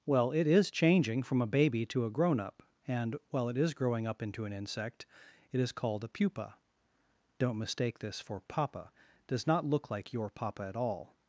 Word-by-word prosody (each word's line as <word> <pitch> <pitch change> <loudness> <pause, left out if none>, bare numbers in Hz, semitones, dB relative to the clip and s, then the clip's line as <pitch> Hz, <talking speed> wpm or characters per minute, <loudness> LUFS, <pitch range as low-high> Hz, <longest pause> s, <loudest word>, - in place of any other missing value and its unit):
"Well, 130 -4 +4
it 160 +1 +3
is 185 +5 +7
changing 160 -7 +5
from 130 0 +1
a 120 - +1
baby 135 -2 +4
to 125 0 0
a - - -2
grown 155 +4 +3
up, 100 - -9 0.2
and 120 -2 -2
while 125 -3 0
it 120 - -4
is 155 +1 +3
growing 120 -4 0
up 110 +1 -5
into 110 0 -5
an 100 - -7
insect 100 0 -7 0.5
it 130 - 0
is 125 -1 +1
called 110 -2 -3
a - - -6
pupa. 200 - -2 0.8
Don't 125 -4 +1
mistake 115 +1 -2
this 105 -2 -6
for - - -9
papa - - -4 0.4
does 125 +1 -2
not 160 0 +3
look 145 -2 0
like 105 +2 -6
your 110 -4 -3
papa 105 -2 -6
at 95 +2 -9
all." 120 +1 -3
120 Hz, 200 wpm, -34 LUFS, 110-145 Hz, 0.8 s, is